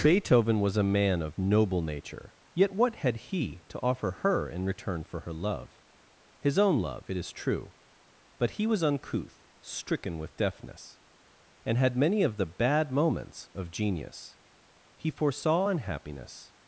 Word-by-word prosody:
Beethoven 120 - +6
was 100 +1 +1
a 100 -1 +3
man 100 -3 +3
of 75 -2 -6
noble 95 -2 +3
nature, 75 -3 -8 0.2
yet 195 +2 +4
what 230 +3 +3
had 125 - 0
he 140 - -3
to - - -9
offer 125 +1 +1
her 195 -1 +1
in 90 +2 -5
return 95 -3 -3
for - - -9
her 85 - -8
love? 105 +6 -5 0.6
His 140 +3 +1
own 195 -9 +6
love, - - -5
it 95 - -4
is 90 - -4
true. - - -3 0.7
But 120 -1 +2
he 210 - -2
was 220 -4 +2
uncouth, 145 -4 -2
stricken 85 - -4
with 80 -1 -9
deafness, - - -5 0.7
and 115 - +1
had 130 -1 +3
many 170 +11 +4
of 115 - +1
the 95 -4 0
"bad 130 - +2
moments" 150 +4 -1
of 95 -3 -7
genius. 90 -3 -4 0.6
He 160 - -2
foresaw 155 +6 +2
unhappiness 80 - -5
115 Hz, 160 wpm, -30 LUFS, 95-155 Hz, 0.7 s, Beethoven